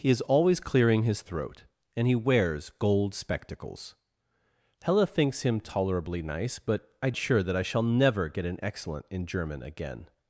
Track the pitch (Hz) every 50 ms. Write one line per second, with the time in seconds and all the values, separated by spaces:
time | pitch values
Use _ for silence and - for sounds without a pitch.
0 | - 135 127 117 - - 135 147 170 185 180 - - - - 131 117 117 113 110
1 | 110 117 104 - - - 90 78 69 - - - - _ _ _ _ _ _ 120
2 | 117 127 123 117 110 135 131 120 95 85 78 76 76 - _ _ - 104 101 101
3 | 101 101 98 - - - 87 - - - 82 - - - - - - - - _
4 | _ _ _ _ _ _ _ _ _ _ _ _ _ _ _ _ - - 185 208
5 | 202 - - - 151 139 135 - - 127 113 107 - - - 98 95 95 92 90
6 | 80 87 87 87 78 78 73 82 104 127 - - _ - 107 101 _ _ _ _
7 | - 135 120 - - - 135 107 90 90 90 92 92 - - 117 113 117 117 123
8 | 135 135 110 101 87 78 - 98 85 87 92 - - 101 - - - 87 78 73
9 | - _ 95 92 90 85 - 92 82 76 73 67 62 71 78 - 80 69 62 57
10 | - _ _ _ _